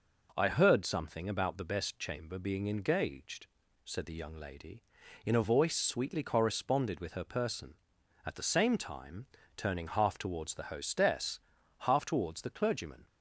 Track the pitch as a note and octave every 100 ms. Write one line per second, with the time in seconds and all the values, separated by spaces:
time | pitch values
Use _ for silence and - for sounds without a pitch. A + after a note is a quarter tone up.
0 | _ _ _ - G2 G2+ G3 B2 - F#2
1 | D#2+ D#2+ F2+ G2+ F#2 E2 E2+ G2+ - -
2 | - D2 D#2+ F#2 F#2+ F#2+ G2+ G#2 G2 F3+
3 | A#2 C2+ - - - _ _ _ - -
4 | D#2+ D#2+ D#2 D#2 D2 C2+ - - _ _
5 | - - - A#2 G#2+ B2 E3 - - -
6 | C3 E3 - A#2 A2+ - - C#3 A#2+ D#2+
7 | E2 - - B2 A#2+ - C2 - _ _
8 | _ _ - - - E3 A3+ A#3+ - C2+
9 | C#2 F2 B2+ - - - G#2 F2 E2 G#2+
10 | G#2 - F#2+ E2+ D#2 - - D2 - -
11 | F#3+ C#2+ - - _ _ _ _ - C#3
12 | - D3+ E2 D#2+ A#2+ - A3 D#3 D#2 B1+
13 | - _